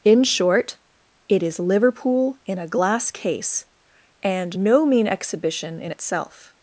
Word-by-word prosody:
In 220 +4 +7
short; 240 -6 +2 0.5
it 195 -4 +3
is 165 0 -4
Liverpool 250 +7 +2
in 195 0 -4
a 170 -2 -8
glass 205 +8 +1
case, - - -3 0.6
and 185 -2 -2
no 235 +11 +4
mean 235 -6 +3
exhibition 160 -3 -4
in - - -8
itself. - - -6
200 Hz, 135 wpm, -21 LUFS, 180-250 Hz, 0.6 s, In